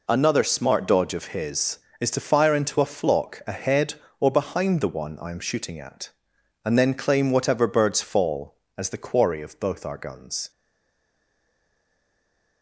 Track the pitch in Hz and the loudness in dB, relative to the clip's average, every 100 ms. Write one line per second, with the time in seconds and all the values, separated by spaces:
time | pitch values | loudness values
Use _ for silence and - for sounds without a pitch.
0 | - 120 151 143 113 - 123 110 95 95 | 2 4 4 4 2 0 2 0 4 2
1 | 87 87 - 95 76 73 - - _ _ | 2 -4 -6 -8 -6 -4 -6 -8 _ _
2 | 120 - - 147 156 147 147 - 139 - | -4 -4 0 2 4 2 0 0 -2 -2
3 | 156 90 - - - 98 - 139 151 - | 0 0 -2 -12 -10 -6 0 0 0 -6
4 | - _ 135 139 135 175 190 175 98 78 | -20 _ 2 2 0 -2 0 2 0 -2
5 | 76 78 85 87 - 117 - 80 67 - | -6 -8 -8 -8 -6 -6 -8 -12 -14 -16
6 | - _ _ _ _ _ 113 120 131 131 | -18 _ _ _ _ _ 2 4 4 2
7 | - 139 139 127 123 120 117 117 107 - | 0 2 2 2 0 0 2 4 2 0
8 | - 104 87 71 71 _ _ - 95 - | -2 0 0 -4 -10 _ _ -10 -8 -8
9 | - 123 104 78 76 - 101 92 78 69 | -2 2 2 0 -8 -6 -4 -4 -8 -10
10 | 71 65 64 - - _ _ _ _ _ | -12 -14 -12 -10 -10 _ _ _ _ _
11 | _ _ _ _ _ _ _ _ _ _ | _ _ _ _ _ _ _ _ _ _
12 | _ _ _ _ _ _ | _ _ _ _ _ _